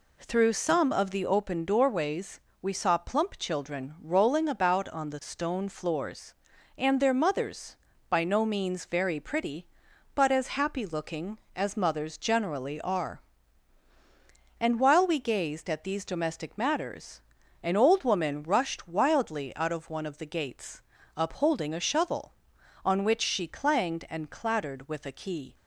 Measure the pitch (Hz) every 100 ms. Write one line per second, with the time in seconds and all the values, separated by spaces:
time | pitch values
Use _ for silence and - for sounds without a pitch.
0 | _ _ - 233 226 214 - 339 285 -
1 | 196 196 185 202 202 170 165 214 269 202
2 | 147 156 196 - _ _ 190 190 196 170
3 | - 269 381 - - 151 139 139 131 156
4 | 160 180 220 302 311 233 180 185 190 160
5 | 151 147 - - 170 185 196 - 180 156
6 | 107 - - _ _ - _ - 262 269
7 | 269 254 330 381 123 - - - _ _
8 | _ 165 170 208 220 208 185 180 - 175
9 | 190 151 - 311 160 147 - _ _ -
10 | _ - 269 262 254 - 294 269 196 156
11 | - 156 180 214 _ - 196 208 180 151
12 | 156 - - 226 202 143 131 147 - 190
13 | 135 - _ _ _ _ _ _ _ _
14 | _ _ _ _ _ _ 233 233 262 320
15 | 370 302 240 214 160 156 - 156 190 196
16 | - 175 165 - 156 - 247 285 127 -
17 | - - _ _ _ _ 165 190 269 381
18 | 254 190 156 143 151 208 262 - - 175
19 | 277 311 220 151 135 - 165 165 - 156
20 | 156 143 156 170 143 - - - _ _
21 | - - 160 - 302 254 151 160 - 302
22 | 349 131 - _ _ _ - - - 190
23 | 202 226 - - 170 - 285 294 175 165
24 | - 165 151 - 226 226 165 135 135 151
25 | 139 - 196 170 131 _